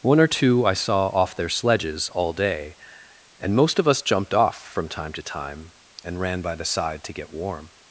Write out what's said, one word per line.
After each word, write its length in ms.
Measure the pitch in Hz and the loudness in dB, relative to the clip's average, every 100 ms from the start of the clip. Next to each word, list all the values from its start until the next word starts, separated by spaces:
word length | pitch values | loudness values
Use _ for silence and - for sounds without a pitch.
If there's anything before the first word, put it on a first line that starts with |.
One 180 | 123 151 | 6 6
or 60 | |
two 400 | 160 - 131 123 | 6 4 4 4
I 80 | 110 | 4
saw 360 | 95 - 98 95 | 2 0 2 2
off 260 | 95 92 | 2 0
their 140 | - 85 | 0 -4
sledges 600 | - 120 110 82 78 - | 0 2 2 0 -6 -6
all 200 | 92 85 | -2 -2
day, 420 | 82 98 80 73 - - - - - _ _ | 0 -2 -2 -8 -14 -20 -20 -20 -20 _ _
and 180 | 92 | 0
most 220 | 107 160 - | 2 4 2
of 100 | 156 | 2
us 140 | 135 | 2
jumped 320 | - 98 98 | 2 0 2
off 240 | 101 110 - | 2 2 0
from 320 | - - 82 | -8 -8 -6
time 240 | - 78 | -8 -10
to 100 | 80 | -10
time 500 | - 82 71 76 82 _ _ - | -10 -10 -10 -12 -16 _ _ -16
and 160 | 87 87 | -10 -4
ran 220 | 92 92 | -2 -2
by 140 | 85 | -4
the 100 | 82 | -6
side 380 | 82 - 80 78 | -4 -4 -4 -6
to 100 | - | -12
get 180 | 80 76 | -12 -10
warm. 400 | 78 95 80 78 _ _ | -8 -6 -8 -12 _ _